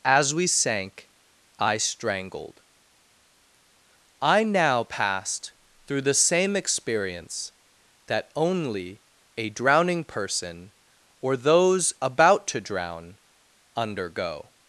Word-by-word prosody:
As 140 +2 +5
we 175 +3 0
sank 100 - 0 0.5
I - - +1
strangled. 95 -1 -4 1.6
I 205 +3 +4
now 165 - +2
passed 95 -4 -3 0.3
through 140 -1 -3
the 140 +1 +1
same 180 +7 +4
experience 95 - -3 0.5
that - - -3
only 130 - -3 0.3
a 110 -2 -5
drowning 160 - +2
person 90 - -6 0.5
or 130 +1 -1
those 170 +6 +4
about 130 -1 +5
to - - -3
drown 85 +2 -8 0.6
undergo. 105 -7 -6
130 Hz, 95 wpm, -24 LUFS, -, 1.6 s, As